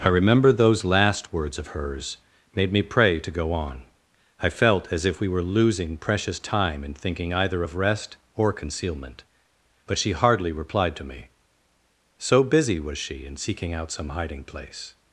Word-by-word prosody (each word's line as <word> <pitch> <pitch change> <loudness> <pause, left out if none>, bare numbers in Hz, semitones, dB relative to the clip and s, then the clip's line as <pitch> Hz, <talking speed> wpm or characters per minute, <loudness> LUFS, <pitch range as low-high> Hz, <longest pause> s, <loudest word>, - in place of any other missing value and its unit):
I - - +4
remember 110 +9 +7
those 110 -3 +4
last 100 +3 +3
words 75 -4 -5
of - - -11
hers 70 -3 -7 0.4
made 95 0 +1
me 105 0 +4
pray 85 -4 +4
to 80 +1 -9
go 85 -1 -2
on; 70 -6 -6 0.6
I - - +1
felt - - +3
as 90 0 -2
if 95 -5 0
we 105 - -1
were 90 -1 -1
losing 95 -3 +1
precious 100 +1 -2
time 90 -7 -2
in 70 0 -10
thinking 85 +3 -5
either 95 -1 0
of 85 0 -5
rest 105 +2 -1 0.2
or 105 -2 +2
concealment; 75 -4 -8 0.6
but - - -2
she - - +1
hardly 105 -9 +3
replied 80 +1 -2
to - - -11
me, 65 -2 -15 0.9
so 130 +2 +4
busy 130 - +3
was 75 -1 -8
she - - -7
in 70 0 -14
seeking 85 +4 -5
out 80 0 -7
some 75 -3 -7
hiding 75 -4 -7
place. - - -13
90 Hz, 180 wpm, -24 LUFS, 80-105 Hz, 0.9 s, remember